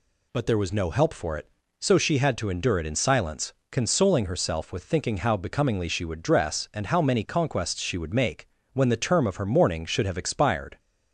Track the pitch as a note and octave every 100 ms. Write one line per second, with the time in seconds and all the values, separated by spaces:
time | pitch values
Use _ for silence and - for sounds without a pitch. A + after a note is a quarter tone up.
0 | _ _ _ C3 A#2+ A2 F#2+ G#2 F2+ D#2+
1 | D#3 - E2 D2+ - _ _ _ - F#3
2 | - C#3+ C#3 A#2 G#2+ F2+ B2 F#2 D#2 D#2
3 | - C3+ E2 D2+ - _ _ - A2+ -
4 | G3 D#3+ F2+ F2 - D#2+ - F#2 - D#3+
5 | B2+ G2+ A2+ G#2+ G2+ - D3 G2+ E2+ -
6 | E2+ D#2+ E2 D#3 D#2 - - G#2+ G2+ E3+
7 | C#3+ A#2+ F#2+ F3 D#3 G2+ E2+ - - F#2
8 | D#2 A2+ A2+ D2+ - _ _ B2+ C3 A2+
9 | - F3+ A2 - G2 C#3+ C#3+ E2 D#2+ -
10 | F#2+ F2 - - C#3+ D#2+ C2+ - _ _
11 | _